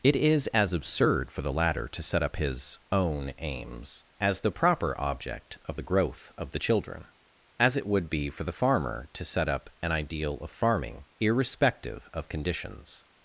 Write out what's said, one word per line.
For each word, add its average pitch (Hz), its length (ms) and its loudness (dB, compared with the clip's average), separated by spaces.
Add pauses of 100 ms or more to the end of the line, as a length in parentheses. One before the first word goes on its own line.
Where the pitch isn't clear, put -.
It 147 120 6
is 151 320 4
as 101 260 2
absurd 85 580 2
for - 100 -6
the 69 120 0
latter 78 340 0
to - 160 -6
set 78 200 2
up 73 140 -2
his 67 420 -2 (120)
"own" 76 480 0
aims 60 680 -8 (140)
as 98 220 0
the 107 100 0
proper 165 480 0
object 65 680 -6
of 76 140 -6
the 80 60 -6
growth 90 540 0
of 73 140 -8
the - 100 -4
children - 460 -2 (520)
as 123 180 4
it - 100 -2
would 98 240 2
be 73 200 0
for - 140 -8
the 76 80 -2
farmer 67 600 0
to - 100 -8
set 80 240 2
up 69 220 -4 (120)
an 85 100 -2
ideal 76 500 -2
of 76 80 -10
farming 104 540 0 (160)
irrespective 117 920 0
of 78 160 -6
conditions. - 760 -6 (220)